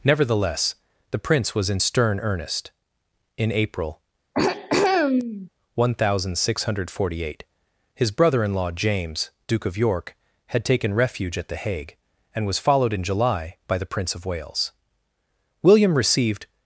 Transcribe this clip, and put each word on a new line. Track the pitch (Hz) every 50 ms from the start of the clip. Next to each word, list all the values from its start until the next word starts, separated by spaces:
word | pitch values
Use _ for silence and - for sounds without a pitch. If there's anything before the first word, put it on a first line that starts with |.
| -
Nevertheless | 135 151 147 147 113 113 104 98 85 76 - - - - _ _ _ _ _ _ _
the | - 110
prince | - - 160 139 107 - -
was | 110 95 95
in | 101 95
stern | - - - 127 120 110 101 98
earnest. | 110 107 98 87 73 - - - - - _ _ _ _ _ _ _ _ _ _ _ _ _
In | - 113 110
April, | 104 110 107 104 - - 82 78 76 _ _ _ _ _ _ _ _ 277 - 381 - - - - - 370 403 370 381 359 302 277 262 254 247 233 220 202 190 175 _ _ _ _ _
one | - 120 123 117
thousand | - 113 101 101 98 90 95 87
six | - - - 110 - -
hundred | - 107 98 90 85
forty | - - 101 87 82
eight, | 82 82 78 71 _ - _ _ _ _ _ _ _ _ _ _
his | - 127 110
brother | 101 - 165 165 135 123 107
in | 101 98
law, | 95 90 87
James, | 85 85 101 107 104 95 85 80 80 - - - _ _ _
Duke | - 117 110 -
of | 104 87
York, | 101 117 113 95 85 - - - _ _ _ _ _ _
had | _ - 120 -
taken | - 131 123 - 107 98
refuge | 110 127 123 - - 98 90 87
at | 92 85 -
the | 85
Hague, | 85 - 110 95 78 71 73 - _ _ _ _ _ _ _ _
and | 113 107
was | 101 95 -
followed | - 151 139 139 127 113 107
in | 95 90
July | 98 95 98 117 127 107 85 80 87 - _ _
by | - 98
the | 90 92
Prince | - - 107 92 - -
of | 90 90
Wales. | 95 87 82 73 - - - - - _ _ _ _ _ _ _ _ _ _ _ _ _ _ _ _ _ _
William | - 170 208 220 208 190 165
received | 139 113 - - 139 123 110 104 - - _ _ _ _